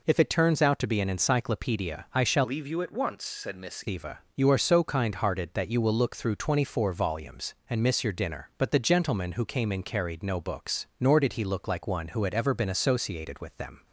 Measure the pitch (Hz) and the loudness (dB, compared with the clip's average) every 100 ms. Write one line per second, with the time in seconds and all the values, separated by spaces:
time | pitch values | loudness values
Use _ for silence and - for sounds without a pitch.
0 | - 151 156 - 165 156 143 143 110 107 | 2 4 4 4 4 6 4 4 2 2
1 | 98 92 - 127 - 110 - 107 87 76 | 2 0 2 2 2 -2 0 0 -2 -4
2 | - 131 123 151 123 143 139 165 180 220 | -4 0 2 2 2 -2 -4 -6 -4 -4
3 | 254 101 - - 113 95 92 - - 90 | -4 -4 -12 -10 -10 -8 -10 -8 -6 -6
4 | 73 71 _ - 135 135 - 175 165 139 | -8 -12 _ 2 4 4 4 4 4 0
5 | 117 95 104 92 85 - 95 120 110 110 | 0 0 0 0 -4 -4 -2 2 2 2
6 | - - 120 104 - 147 139 - 101 87 | 0 -2 -4 -2 0 0 0 0 -2 0
7 | 90 80 76 - - - _ 117 120 - | -2 -2 -10 -12 -12 -14 _ 0 2 0
8 | 113 90 90 73 - _ 131 143 117 180 | -2 -2 -4 -4 -14 _ 0 0 4 2
9 | 165 104 90 90 113 135 110 95 - 107 | 2 0 -2 -2 -4 -2 -2 -2 -2 -2
10 | 87 80 98 92 87 - - - - _ | -2 -4 -4 -2 -4 -8 -6 -8 -8 _
11 | 127 147 135 - 98 95 - 87 - 90 | 4 4 4 0 -2 -2 -2 -4 -2 -4
12 | 82 113 98 104 123 117 98 92 - 127 | -4 -2 0 0 -2 0 -2 0 0 0
13 | - 85 78 71 78 - 67 - _ | -2 -6 -8 -8 -10 -10 -12 -12 _